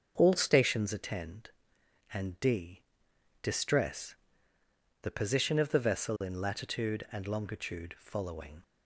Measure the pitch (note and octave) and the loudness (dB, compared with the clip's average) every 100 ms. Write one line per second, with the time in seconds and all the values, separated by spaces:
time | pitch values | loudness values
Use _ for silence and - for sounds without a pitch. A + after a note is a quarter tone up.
0 | _ - F3 F#3 - C#3+ B2 A#2 G#2 G#2 | _ 6 6 6 6 6 6 0 -2 -4
1 | - G2 E2 G2+ - _ _ _ _ _ | -6 -6 -6 -12 -18 _ _ _ _ _
2 | _ G2 F#2+ F2+ C3+ A2 E2+ F2+ _ _ | _ -4 -4 0 2 2 -2 -18 _ _
3 | _ _ _ _ - - - C#3+ D#2 - | _ _ _ _ -4 -4 2 2 2 -6
4 | - - _ _ _ _ _ _ _ _ | -14 -18 _ _ _ _ _ _ _ _
5 | - - G#2 C3 - D3+ D3 D3 A#2 F#2+ | -8 -4 0 0 2 2 2 2 2 0
6 | - G#2+ F#2 F#2 G2 F#2+ - - A2 G#2+ | -2 -2 -2 -2 -2 -4 -6 -4 -2 -4
7 | - G#2+ G2 G#2+ G#2 G#2 - F2 E2+ - | -6 -6 -4 -4 -4 -6 -6 -8 -10 -14
8 | - G#2 F#2 D#2+ D#2 D2+ _ _ | -8 -4 -4 -8 -12 -16 _ _